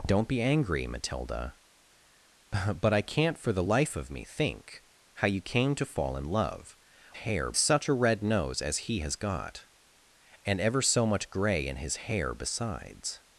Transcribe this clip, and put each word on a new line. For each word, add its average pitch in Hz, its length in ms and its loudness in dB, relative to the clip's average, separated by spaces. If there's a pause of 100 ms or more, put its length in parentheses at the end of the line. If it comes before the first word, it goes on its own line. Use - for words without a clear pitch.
Don't 101 200 4
be 131 140 0
angry, 113 460 2
Matilda; 60 680 -6 (960)
but 101 420 2
I 104 80 4
can't, 156 360 0
for - 160 -2
the 92 100 2
life 113 340 2
of 71 140 -6
me, 127 140 -8
think - 600 -6 (300)
how - 140 2
you 98 140 2
came 135 340 2
to 139 100 -2
fall 67 300 -2
in 67 80 -6
love 90 540 -4 (360)
hair 78 420 -2
such - 320 2
a 147 40 2
red 113 300 4
nose 90 400 0
as 73 160 -2
he 107 220 -2
has 73 160 -4
got, - 500 -6 (800)
and 98 160 0
ever 120 200 2
so 120 260 4
much 104 240 2
gray 95 360 2
in 67 100 -4
his 69 200 -4
hair 78 380 -2
besides." 57 880 -8 (180)